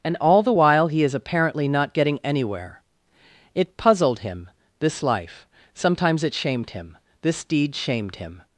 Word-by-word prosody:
And 165 +2 -3
all 180 +8 +6
the 250 +1 +2
while 155 -5 +5
he 155 -1 0
is 140 -2 +1
apparently 155 0 -1
not 140 0 0
getting 145 -3 +1
anywhere. 105 -11 -5 0.7
It 185 0 -3
puzzled 185 - +3
him, 90 0 -11 0.3
this 155 +1 -2
life. 105 -11 -3 0.3
Sometimes 170 -3 0
it 155 - -1
shamed 125 -6 -3
him. 85 -2 -15 0.2
This 160 0 -2
deed 145 -3 -1
shamed 110 -9 -4
him. 90 +1 -15
145 Hz, 160 wpm, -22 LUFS, 120-165 Hz, 0.7 s, all